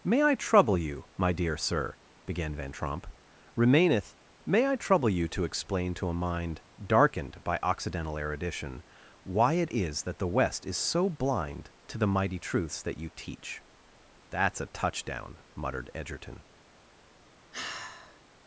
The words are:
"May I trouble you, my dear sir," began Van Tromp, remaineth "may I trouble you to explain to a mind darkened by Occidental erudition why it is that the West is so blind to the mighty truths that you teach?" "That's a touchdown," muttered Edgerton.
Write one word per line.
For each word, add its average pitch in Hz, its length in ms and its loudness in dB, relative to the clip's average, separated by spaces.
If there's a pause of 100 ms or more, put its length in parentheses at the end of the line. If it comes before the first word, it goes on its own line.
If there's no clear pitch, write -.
"May 240 200 4
I 294 100 6
trouble 127 460 6
you, 71 260 -4 (100)
my 90 160 2
dear 82 260 0
sir," 76 400 -2 (280)
began 80 300 -4
Van 69 160 -6
Tromp, 73 340 -4 (500)
remaineth 127 600 4 (320)
"may 226 200 4
I 277 80 0
trouble 151 360 2
you 87 160 2
to 95 160 -2
explain 90 500 -2
to 92 140 -4
a 85 60 0
mind 85 500 -2 (200)
darkened 107 600 2
by 87 180 0
Occidental 82 560 -2
erudition 76 640 -6 (400)
why 110 320 2
it 175 180 0
is 85 300 -2
that 87 160 -6
the 90 160 -2
West 113 320 2
is 92 120 -4
so 180 300 0
blind 120 600 -2 (160)
to - 140 -10
the 107 80 4
mighty 95 320 2
truths 85 420 -2
that - 180 -6
you 80 120 -6
teach?" - 560 -12 (680)
"That's 92 300 0
a 69 60 -2
touchdown," - 720 -6 (180)
muttered 65 360 -6
Edgerton. - 520 -10 (2000)